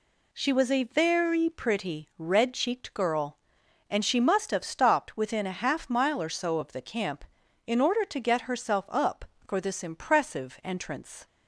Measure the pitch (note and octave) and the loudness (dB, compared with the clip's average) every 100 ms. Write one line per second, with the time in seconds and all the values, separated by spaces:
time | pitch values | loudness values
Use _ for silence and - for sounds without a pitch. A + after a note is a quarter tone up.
0 | _ _ _ - - C4 B3 C4+ A#3+ - | _ _ _ -4 2 2 4 2 2 2
1 | E4+ E4+ E4+ E4 E4 - A#3+ G3 F#3+ D#3 | 4 4 2 2 0 -2 -2 0 -2 -8
2 | D3+ - E3 G3 B3 B3 - B3 - - | -10 -10 2 2 2 -2 -4 -4 -8 -2
3 | F3+ D#3 D3 _ _ _ _ _ _ G#3 | 0 0 -4 _ _ _ _ _ _ -2
4 | G#3 B3 B3 G#4 - F#3 - - B3 D#3 | 0 2 4 2 2 -4 -4 2 4 4
5 | - - G#3+ A3 G3 F#3 A#3+ D#4+ - A#3+ | 0 -6 -2 -2 -4 -2 -2 -2 -2 0
6 | C#4+ C#4 D#3+ - F3 D#3+ C#3 C3 - A#3 | 0 0 -4 -4 -2 -2 -2 -10 -8 -4
7 | F3+ C#3 - _ _ _ - A#3 D4 A4 | -4 -6 -12 _ _ _ -2 2 2 2
8 | G4+ C#4 A#3 A#3+ - B3 - G3+ - B3+ | -2 -2 0 0 0 -6 0 -2 0 0
9 | D4 - - _ - G3 F#3+ - E3+ E3 | 0 -2 -14 _ -6 -4 -2 -6 -8 -10
10 | - D4+ C4 D3 C3 - E3+ F3+ - C#3 | 2 2 2 -6 -8 -10 -8 -6 -6 -8
11 | - - - _ | -10 -18 -20 _